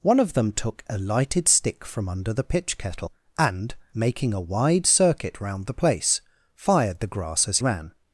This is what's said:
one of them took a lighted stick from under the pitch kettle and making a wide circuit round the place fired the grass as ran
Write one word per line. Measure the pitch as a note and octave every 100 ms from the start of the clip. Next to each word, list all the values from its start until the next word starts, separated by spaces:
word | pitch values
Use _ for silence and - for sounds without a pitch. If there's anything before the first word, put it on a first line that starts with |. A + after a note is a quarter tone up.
one | F#3 C4
of | G#3
them | - A2
took | - A#2 - -
a | G#2
lighted | F#2+ A2 C#3 F3+ E3
stick | - - -
from | - - F#2+
under | F#2 F#2+
the | A2
pitch | - F3 - -
kettle | F#2+ F2 E2+ _ _ -
and | C#3+ F#2 A2 - -
making | A2+ A#2 - B2+
a | G2+
wide | E2+ G2+ C#3+ F3+
circuit | F3 - F#3 - F#2 -
round | G2+ G2 F#2+
the |
place | - E3+ A2 - - _ _ _
fired | _ - F#3 A2 F2
the | G2+
grass | G2+ E2 E2 -
as | -
ran | B2+ F#2 D#2+ _ _